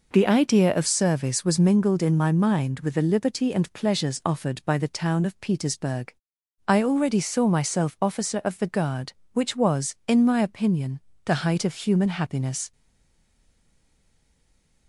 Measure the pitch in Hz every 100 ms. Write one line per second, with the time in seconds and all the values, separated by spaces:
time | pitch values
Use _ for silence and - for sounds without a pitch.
0 | _ 190 202 226 285 214 180 - 160 -
1 | 185 156 135 131 180 165 180 202 202 185
2 | 165 160 156 165 208 185 131 131 156 151
3 | 160 208 262 - 254 185 170 - 214 196
4 | 147 131 170 151 139 131 - 151 151 -
5 | 170 165 185 - - 185 147 - 139 127
6 | 127 _ _ _ _ _ - 202 233 277
7 | 285 214 - - 233 170 147 185 156 -
8 | 196 208 214 208 196 190 185 202 151 131
9 | 131 _ - 240 254 247 214 143 139 -
10 | - 233 240 240 208 - 214 165 135 135
11 | - - - 147 165 170 185 - 214 185
12 | 196 175 156 139 131 135 - _ _ _
13 | _ _ _ _ _ _ _ _ _ _
14 | _ _ _ _ _ _ _ _